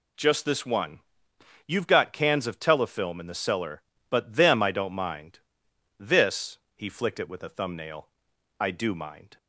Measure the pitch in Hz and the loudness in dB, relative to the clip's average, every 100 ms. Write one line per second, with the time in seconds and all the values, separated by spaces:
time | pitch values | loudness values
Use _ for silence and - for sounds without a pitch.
0 | _ - 147 147 147 139 127 110 80 82 | _ 0 2 2 -2 -4 0 -2 -2 -10
1 | _ _ _ _ - - - 185 175 165 | _ _ _ _ -20 -20 -6 -4 6 6
2 | - - 147 147 120 - - 151 113 - | 6 0 2 2 -2 -2 2 4 2 -2
3 | 90 87 85 85 - 98 82 76 _ _ | -6 -6 -10 -6 -2 -2 -4 -10 _ _
4 | _ 123 110 107 170 120 101 98 98 95 | _ -2 -2 4 6 6 2 0 -6 -4
5 | 90 76 78 - _ _ _ _ _ _ | -6 -8 -14 -20 _ _ _ _ _ _
6 | 101 175 101 - - - _ _ 104 - | 2 4 4 0 -10 -16 _ _ -12 -4
7 | 113 - 82 90 95 - 95 85 78 76 | -4 -4 -8 -8 -12 -8 -6 -6 -12 -14
8 | _ _ _ _ _ _ 101 85 92 85 | _ _ _ _ _ _ -6 -2 -4 -4
9 | 78 76 - - | -10 -14 -20 -20